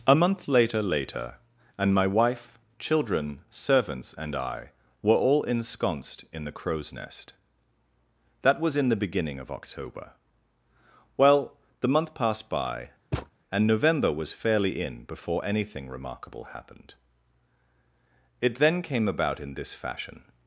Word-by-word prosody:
A 135 Hz, -, +10 dB
month 180 Hz, +4 st, +2 dB
later 120 Hz, -5 st, +4 dB
later 70 Hz, -, -3 dB, 0.4 s
and 100 Hz, -1 st, +3 dB
my 95 Hz, 0 st, +4 dB
wife, 120 Hz, +3 st, +1 dB, 0.2 s
children, 75 Hz, -, -1 dB
servants, 115 Hz, -, +1 dB
and 75 Hz, -1 st, -6 dB
I 65 Hz, -2 st, -5 dB, 0.3 s
were 110 Hz, +2 st, +6 dB
all 145 Hz, +3 st, +4 dB
ensconced 105 Hz, -, -2 dB
in 80 Hz, -1 st, -8 dB
the 75 Hz, -, -7 dB
Crow's 75 Hz, 0 st, -4 dB
Nest. -, -, -10 dB, 1.1 s
That 135 Hz, +1 st, +5 dB
was 160 Hz, -3 st, +1 dB
in 140 Hz, -3 st, +3 dB
the 115 Hz, -3 st, +1 dB
beginning 85 Hz, -8 st, -2 dB
of 65 Hz, -, -13 dB
October. -, -, -11 dB, 1.0 s
Well, 140 Hz, +1 st, +6 dB, 0.3 s
the 125 Hz, -, +2 dB
month 155 Hz, +4 st, +2 dB
passed 110 Hz, -4 st, -1 dB
by, -, -, -4 dB, 0.6 s
and 100 Hz, +2 st, +3 dB
November 140 Hz, +8 st, +4 dB
was 75 Hz, 0 st, -2 dB
fairly 105 Hz, -4 st, +1 dB
in -, -, -6 dB
before -, -, -5 dB
anything 105 Hz, -9 st, -3 dB
remarkable 65 Hz, 0 st, -11 dB
happened. -, -, -17 dB, 1.5 s
It 125 Hz, -2 st, +1 dB
then 155 Hz, +6 st, +4 dB
came 125 Hz, -10 st, 0 dB
about 95 Hz, -, -1 dB
in 70 Hz, -2 st, -10 dB
this -, -, -1 dB
fashion. -, -, -9 dB
110 Hz, 135 wpm, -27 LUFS, -, 1.5 s, A